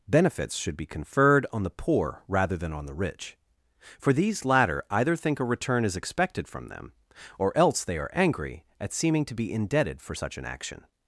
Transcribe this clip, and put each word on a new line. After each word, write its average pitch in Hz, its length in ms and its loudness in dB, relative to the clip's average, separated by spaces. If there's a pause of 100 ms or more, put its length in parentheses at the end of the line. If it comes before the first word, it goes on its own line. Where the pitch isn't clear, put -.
Benefits 151 480 2
should 82 200 -4
be 78 100 -8
conferred 139 680 4
on 107 100 -2
the 92 60 -2
poor 95 580 -2
rather 95 300 2
than 80 160 -4
on 73 120 -8
the 69 80 -10
rich, - 440 -6 (640)
for - 120 2
these 196 340 0
latter 120 440 4
either 127 260 2
think 156 240 -2
a 135 60 0
return 120 400 0
is 92 100 0
expected 101 520 -4
from 62 200 -12
them, 50 260 -14 (440)
or 98 180 0
else 156 280 4
they 87 140 -4
are 73 140 -4
angry 104 540 0 (140)
at - 140 -6
seeming 156 320 2
to 123 100 -10
be 113 180 -2
indebted 107 480 0
for - 140 -8
such 76 240 -8
an 64 80 -10
action. - 440 -12 (180)